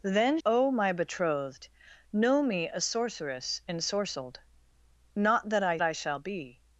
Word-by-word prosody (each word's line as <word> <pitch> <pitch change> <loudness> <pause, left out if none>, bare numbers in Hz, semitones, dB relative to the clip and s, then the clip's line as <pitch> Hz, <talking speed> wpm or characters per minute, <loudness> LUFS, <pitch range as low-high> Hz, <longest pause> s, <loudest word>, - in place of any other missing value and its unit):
Then 220 +10 +3
'O 245 +5 +4
my 205 -7 +2
betrothed, 155 -6 -3 0.5
know 245 +7 +4
me 195 - 0
a - - -6
sorceress 165 - -2
ensorcelled; 165 -6 -3 0.7
not 215 +1 +3
that 210 -1 +2
I 170 -2 +1
I 165 -1 +3
shall 150 -2 -4
be! 145 -8 -10
185 Hz, 130 wpm, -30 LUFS, 160-220 Hz, 0.7 s, O